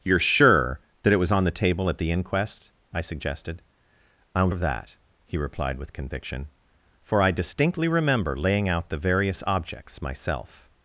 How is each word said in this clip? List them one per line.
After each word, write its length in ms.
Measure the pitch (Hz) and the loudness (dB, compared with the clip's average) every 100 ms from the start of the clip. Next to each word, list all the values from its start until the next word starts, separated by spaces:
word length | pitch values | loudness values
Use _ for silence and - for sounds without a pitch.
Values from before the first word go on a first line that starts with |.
"You're 160 | 92 92 | 4 2
sure 600 | - - 139 87 62 67 _ _ | 4 6 6 6 2 -6 _ _
that 100 | 104 | 2
it 60 | 98 | 4
was 120 | 87 | 4
on 120 | 98 | 2
the 80 | 90 | 2
table 380 | - 95 90 95 | 2 0 0 -2
at 100 | 78 | -2
the 120 | 80 | -2
inquest?" 600 | 87 90 98 107 - - _ _ | -2 -2 -4 -4 -8 -14 _ _
I 100 | 87 | -8
suggested. 600 | 85 73 - 69 - 82 _ _ _ _ _ _ _ | -6 -6 -6 -6 -10 -12 _ _ _ _ _ _ _
"I'm 160 | 92 92 | 0 2
of 120 | 87 | 2
that," 360 | 82 57 - - _ _ _ | -2 -4 -10 -20 _ _ _
he 100 | 82 | -4
replied 420 | 71 - 67 65 | -4 -4 -4 -4
with 140 | 71 | -10
conviction, 560 | - 65 69 - 65 71 _ _ _ _ _ | -10 -8 -8 -8 -10 -10 _ _ _ _ _
"for 180 | _ 104 | _ 4
I 120 | 95 | 4
distinctly 560 | 87 90 - 156 170 165 | 2 -4 0 0 0 0
remember 500 | 165 151 127 76 67 | 0 2 0 0 0
laying 320 | 92 101 98 | 0 2 2
out 200 | 85 - | -2 -2
the 80 | 73 | -4
various 440 | 90 92 98 92 - | 0 2 0 -2 -2
objects 560 | 95 85 62 - - | -2 -4 -14 -14 -10
myself. 680 | 69 65 - 67 55 - _ _ | -8 -6 -4 -4 -8 -20 _ _